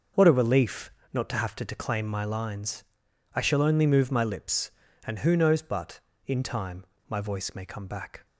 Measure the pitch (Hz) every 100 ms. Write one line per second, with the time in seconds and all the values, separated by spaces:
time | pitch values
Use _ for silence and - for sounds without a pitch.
0 | _ - 185 127 117 131 117 - - _
1 | _ 127 113 123 113 - 113 - - 113
2 | 107 104 104 110 110 101 104 - _ _
3 | _ _ _ - - 143 151 156 151 139
4 | 127 123 113 90 - - - _ _ _
5 | - 107 147 175 160 156 - 95 85 -
6 | _ _ - 127 131 117 95 87 - _
7 | _ 107 104 98 - 95 92 - 95 101
8 | - - _